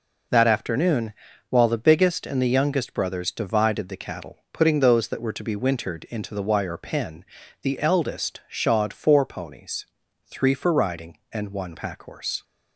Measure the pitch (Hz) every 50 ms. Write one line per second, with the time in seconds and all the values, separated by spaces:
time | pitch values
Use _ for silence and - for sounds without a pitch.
0 | _ _ _ _ _ _ 127 117 117 117 107 - - - 113 123 170 180 156 120
1 | 113 110 - _ - - - _ _ _ - 123 120 110 117 113 - 156 160 160
2 | 185 180 - - - - 143 131 127 123 123 131 139 147 135 139 - - _ -
3 | 98 92 92 90 90 - _ - 104 92 110 107 107 110 107 110 95 92 98 -
4 | - - 85 90 87 - - _ _ _ - - 156 160 151 147 135 123 120 117
5 | 113 - - 120 120 113 107 - 107 113 107 104 120 131 135 117 - 95 85 80
6 | - - 120 110 104 - 104 101 98 104 107 101 101 90 85 - - - - 147
7 | 120 82 80 80 - _ - - - - _ _ - 131 139 - 156 156 185 180
8 | 139 98 85 87 - - _ - _ _ - - - 135 117 107 104 101 - -
9 | - 156 147 143 135 _ - 104 87 78 71 60 90 - - - - _ _ _
10 | _ _ _ _ _ _ - - - 131 135 - - 175 165 143 107 90 87 80
11 | 85 85 82 _ _ _ - 110 104 101 98 98 95 90 82 - - 87 - _
12 | - - - - - - - - _ _ _ _ _ _ _